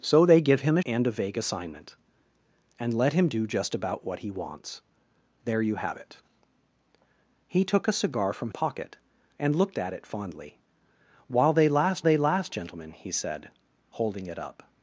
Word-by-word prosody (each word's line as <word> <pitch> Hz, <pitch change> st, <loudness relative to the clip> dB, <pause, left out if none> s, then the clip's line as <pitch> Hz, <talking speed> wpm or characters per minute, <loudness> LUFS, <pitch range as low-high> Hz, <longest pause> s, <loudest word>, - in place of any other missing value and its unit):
So 155 Hz, +3 st, +7 dB
they 165 Hz, -2 st, +9 dB
give 140 Hz, -3 st, +4 dB
him 155 Hz, +3 st, +3 dB
a -, -, +4 dB
and 120 Hz, +1 st, 0 dB
a 125 Hz, -, +2 dB
vague 100 Hz, +1 st, -4 dB
assignment, 85 Hz, -9 st, -6 dB, 0.8 s
and 120 Hz, 0 st, -2 dB
let 125 Hz, +5 st, +3 dB
him 180 Hz, +2 st, +4 dB
do 110 Hz, -6 st, -2 dB
just 110 Hz, -, -3 dB
about -, -, -4 dB
what -, -, -6 dB
he 105 Hz, -, -7 dB
wants. 95 Hz, -3 st, -10 dB, 0.6 s
There 110 Hz, -1 st, 0 dB
you 110 Hz, -1 st, 0 dB
have -, -, -4 dB
it." -, -, -19 dB, 1.3 s
He 185 Hz, +1 st, +2 dB
took 200 Hz, +1 st, +1 dB
a 215 Hz, -, +3 dB
cigar 190 Hz, -, 0 dB
from 115 Hz, 0 st, -8 dB
pocket, 105 Hz, -, -5 dB, 0.4 s
and 145 Hz, 0 st, +1 dB
looked 195 Hz, +4 st, +1 dB
at 90 Hz, 0 st, -3 dB
it -, -, -11 dB
fondly. 90 Hz, -8 st, -10 dB, 0.7 s
"While 130 Hz, +5 st, +4 dB
they 155 Hz, -1 st, +6 dB
last 170 Hz, +5 st, +1 dB
they 160 Hz, -2 st, +5 dB
last, 175 Hz, +6 st, +1 dB
gentlemen," 85 Hz, -2 st, -9 dB
he -, -, -13 dB
said, -, -, -4 dB, 0.4 s
holding 100 Hz, -5 st, -4 dB
it 85 Hz, -, -10 dB
up. -, -, -11 dB
125 Hz, 180 wpm, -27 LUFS, 100-160 Hz, 1.3 s, they